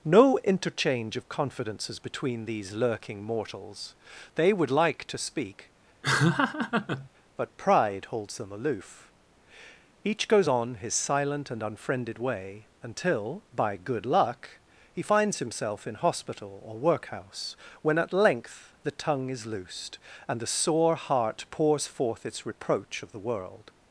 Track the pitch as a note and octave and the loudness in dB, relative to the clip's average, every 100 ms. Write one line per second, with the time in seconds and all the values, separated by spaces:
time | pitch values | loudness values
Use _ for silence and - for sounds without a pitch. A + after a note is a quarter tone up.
0 | D#3 F#3 C4+ B3+ - F#3+ F3 - D#3+ B2 | 8 10 10 6 2 2 0 0 0 0
1 | A2 A#2 - - C3+ - A2 G2 - G#2+ | -2 -6 -6 -2 -2 -2 -6 -6 -8 -8
2 | - - C#3 A#2 A2 A2 F#2+ G#2 B2 A2 | -10 -4 -4 -4 -4 -6 -4 0 0 0
3 | - G#2 G#2 A2+ G2+ G2+ G2 G2+ - - | -6 -10 -4 -4 -4 -10 -14 -14 -16 -16
4 | - - - - E3+ G#3 C3+ C#3 E3 - | -20 -20 -6 4 4 4 4 4 4 0
5 | - - - - G2+ - - _ _ _ | -10 -8 -6 -6 -8 -10 -20 _ _ _
6 | C#3 C3+ D#3 F3+ C#4 D4+ A#3+ A#3+ - C#3 | 0 4 4 4 0 -2 -2 -2 -2 -8
7 | - _ _ - B2 - - F#3 G#2+ G2 | -8 _ _ -8 -8 -2 4 6 4 -2
8 | - A#2 G#2 - G2+ G2+ C#3 G#2+ - - | -6 -6 -6 -10 -10 -4 -2 -4 -8 -20
9 | - _ _ _ _ - - - _ _ | -20 _ _ _ _ -20 -20 -20 _ _
10 | G3+ A3 - G#3 D#3+ B2 A#2 A#2 G#2+ - | -6 -2 4 6 6 2 0 -6 -4 -2
11 | - C#3 C#3+ C#3+ C#3 A#2 G#2+ G#2+ - C3 | 0 0 0 -4 -6 -6 -6 -6 -2 -2
12 | A2+ G#2+ B2+ G#2+ F#2+ G2+ - _ F#2+ F2 | -2 -4 -4 -4 -8 -14 -20 _ -14 -2
13 | F3+ C3 G#2 F#3 _ C3 A2 G2 F#2+ A2+ | 0 0 -2 -8 _ 0 0 0 -4 -4
14 | G#2+ F3+ A#2 A#2+ - - _ - - - | 2 4 4 -2 -14 -20 _ -20 -12 -10
15 | - G#3 G#3 - A#2+ - A#2 G#2 C3 A2 | 2 4 4 -2 -6 -4 -4 -4 -8 0
16 | E3+ - - G#2 G2+ G2 A2+ A2 D3+ D3 | 0 0 -8 -10 -12 -14 -12 0 2 2
17 | - G#2 F#2+ - - - - - D#3 D#3 | -2 -12 -12 -12 -12 -12 -20 -4 2 2
18 | - F3+ G#3 A#2+ - - - _ D3 - | 2 4 6 4 -6 -18 -20 _ -8 -4
19 | - C#3 C3 B2+ A2 G#2+ F#2 - - - | -2 -2 -2 -6 -6 -8 -8 -12 -12 -16
20 | - - - A#2+ A2+ - - D#3+ E3 D#3+ | -18 -14 -6 -4 -2 0 2 4 4 2
21 | - C3+ A2 - - - D#3 D3 - - | 2 2 2 -4 -12 0 2 2 0 -2
22 | B2 A2 A#2 - A#2 - - B2 - - | -2 -2 -8 -8 -10 -8 0 0 0 -12
23 | - G#2+ G#2 A2 F#2 G2 - _ _ | -10 -8 -4 -4 -6 -14 -20 _ _